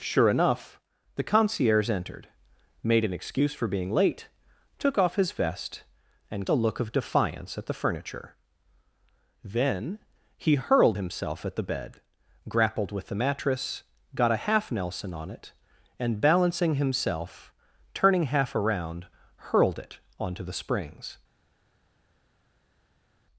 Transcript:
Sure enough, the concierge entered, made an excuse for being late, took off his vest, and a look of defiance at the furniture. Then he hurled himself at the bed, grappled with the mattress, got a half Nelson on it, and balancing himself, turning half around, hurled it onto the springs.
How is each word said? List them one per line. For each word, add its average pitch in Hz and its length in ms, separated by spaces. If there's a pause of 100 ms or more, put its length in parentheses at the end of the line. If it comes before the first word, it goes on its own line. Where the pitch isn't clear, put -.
Sure 120 280
enough, 131 500 (340)
the 139 100
concierge 117 640
entered, - 380 (540)
made 113 240
an 95 80
excuse 143 400
for - 140
being 92 240
late, 160 380 (500)
took 277 180
off 180 180
his 190 160
vest, - 520 (480)
and 101 180
a 170 60
look 110 240
of 110 140
defiance 98 680
at - 80
the - 80
furniture. - 640 (1080)
Then 117 540 (400)
he 156 160
hurled 135 420
himself 90 500
at 98 120
the 104 80
bed, 69 380 (460)
grappled 107 440
with 98 160
the 104 80
mattress, 131 680 (320)
got 123 160
a 113 60
half 214 340
Nelson 92 420
on 85 200
it, - 200 (460)
and 117 220
balancing 170 560
himself, 117 760 (420)
turning 185 300
half 135 300
around, 90 540 (280)
hurled 120 440
it - 180 (220)
onto 90 240
the 87 100
springs. 80 640 (2250)